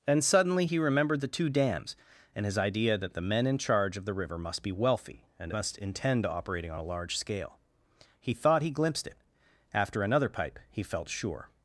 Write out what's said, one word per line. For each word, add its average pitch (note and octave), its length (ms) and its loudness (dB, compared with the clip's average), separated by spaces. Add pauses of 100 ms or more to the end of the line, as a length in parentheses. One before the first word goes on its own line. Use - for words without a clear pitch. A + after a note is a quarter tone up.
And D3 160 4
suddenly F3+ 420 4
he E3 160 0
remembered D3 420 2
the C#3 60 -2
two E3 220 -2
dams, C3+ 480 0 (380)
and G#2 100 -2
his G2+ 120 -2
idea G#2+ 400 2
that F#2+ 180 -6
the E2+ 60 -4
men G#2+ 260 2
in C3+ 120 0
charge G2+ 380 2
of F#2+ 80 -8
the G#2 80 -4
river E2+ 260 -4
must E2 240 -6
be G#2 80 -4
wealthy A2+ 540 -2 (140)
and E2+ 140 -8
must G#2+ 260 -4
intend G#2 460 0
operating E2+ 460 -4
on D#2+ 100 -8
a D#2+ 40 -6
large F2 340 -6
scale. - 420 -6 (600)
He B2 140 -2
thought D3+ 280 4
he D#3+ 100 0
glimpsed D3+ 360 0
it. - 100 -12 (560)
After G#2 300 2
another B2 260 4
pipe, D#2+ 320 -4 (100)
he G#2+ 120 -6
felt E2 260 -4
sure. - 420 -6 (140)